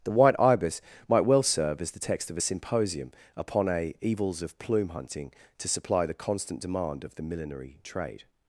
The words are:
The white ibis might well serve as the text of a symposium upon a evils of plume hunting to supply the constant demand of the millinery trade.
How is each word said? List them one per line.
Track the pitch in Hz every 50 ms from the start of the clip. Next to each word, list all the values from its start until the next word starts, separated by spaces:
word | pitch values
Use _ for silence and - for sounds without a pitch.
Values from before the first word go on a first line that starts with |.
| -
The | -
white | 104 117 135 139 127 -
ibis | 120 127 127 95 87 82 - - _ - - - -
might | - 117 110 87
well | 117 135 139 127
serve | - - - 78 76 76 67
as | 85 -
the | -
text | - - - 98 - - -
of | 85
a | 85
symposium | - - 95 90 - - 120 117 107 95 87 73 65 64 _ - - _ _
upon | - - - - 107 98 95
a | 90 85 85 80 - _
evils | - 113 110 101 104 95 87 82
of | 87 80 - _
plume | - - 113 107 101 87
hunting | 82 73 65 - - 78 71 67 _ _ - _ _
to | _ -
supply | - - - - - 101 90 85
the | 78 80
constant | - - - 104 98 - - 90 -
demand | - 90 92 92 87 78 71 69 78
of | - _
the | - 78
millinery | 80 85 85 78 73 71 65 65 67 69 78 _
trade. | - - 95 85 65 52 50 - _ _ _ _